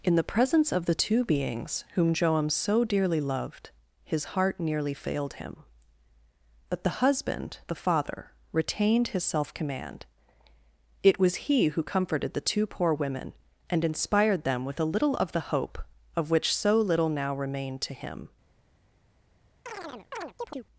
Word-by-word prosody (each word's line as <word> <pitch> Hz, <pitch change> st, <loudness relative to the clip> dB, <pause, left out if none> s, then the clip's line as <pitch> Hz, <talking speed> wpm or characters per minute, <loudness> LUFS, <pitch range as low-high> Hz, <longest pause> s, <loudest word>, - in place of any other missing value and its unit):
In 175 Hz, -2 st, +4 dB
the 165 Hz, -, +4 dB
presence 280 Hz, -, +3 dB
of 180 Hz, -1 st, -1 dB
the 170 Hz, -, +3 dB
two 225 Hz, +8 st, +3 dB
beings 140 Hz, -, -2 dB
whom 165 Hz, -2 st, +3 dB
Joam 160 Hz, -2 st, +2 dB
so 210 Hz, +9 st, +3 dB
dearly 195 Hz, -8 st, +1 dB
loved 135 Hz, -2 st, -5 dB, 0.3 s
his 155 Hz, -2 st, -2 dB
heart 190 Hz, 0 st, +1 dB
nearly 150 Hz, -3 st, -2 dB
failed 140 Hz, 0 st, -5 dB
him. -, -, -11 dB, 1.1 s
But -, -, -4 dB
the -, -, -1 dB
husband 280 Hz, +1 st, 0 dB
the -, -, -4 dB
father -, -, -2 dB, 0.2 s
retained 215 Hz, +8 st, +2 dB
his 185 Hz, -4 st, -2 dB
self 150 Hz, -2 st, -1 dB
command. 140 Hz, -4 st, -7 dB, 1.0 s
It 195 Hz, 0 st, +7 dB
was 180 Hz, -1 st, +2 dB
he 280 Hz, -, +4 dB
who 155 Hz, +1 st, -1 dB
comforted 180 Hz, -3 st, -1 dB
the 145 Hz, -, -2 dB
two 210 Hz, +7 st, +2 dB
poor 175 Hz, -6 st, 0 dB
women 140 Hz, -3 st, -4 dB, 0.4 s
and 170 Hz, -2 st, +1 dB
inspired 200 Hz, +3 st, +2 dB
them 130 Hz, -1 st, -1 dB
with 140 Hz, +4 st, -7 dB
a 160 Hz, -, +2 dB
little 275 Hz, -, +1 dB
of 180 Hz, -, -1 dB
the 170 Hz, -4 st, -3 dB
hope -, -, -2 dB, 0.4 s
of 155 Hz, -, -2 dB
which 160 Hz, -1 st, +4 dB
so 215 Hz, +1 st, +4 dB
little 165 Hz, -6 st, +2 dB
now 140 Hz, -2 st, -2 dB
remained 135 Hz, -1 st, -5 dB
to -, -, -3 dB
him. -, -, -11 dB
165 Hz, 150 wpm, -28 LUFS, 150-205 Hz, 1.1 s, It